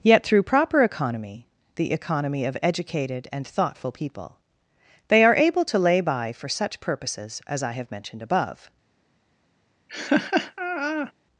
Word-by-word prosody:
Yet 225 0 +8
through 210 -2 +5
proper 285 - +4
economy, 120 - -3 0.3
the 165 -1 -2
economy 145 -4 -2
of 130 +1 -3
educated 160 -7 -2
and 140 -2 -7
thoughtful 130 - -3
people, 145 0 -11 0.7
they 220 +1 +9
are 230 +1 +8
able 340 +4 +4
to 215 - 0
lay 180 -1 +4
by 130 -10 -2
for 140 +4 -12
such 210 +9 -3
purposes 115 - -6
as 145 -1 -4
I 120 -4 -4
have 125 -1 -9
mentioned 105 +2 -11
above. 185 +11 -3
145 Hz, 130 wpm, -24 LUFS, 125-190 Hz, 0.7 s, they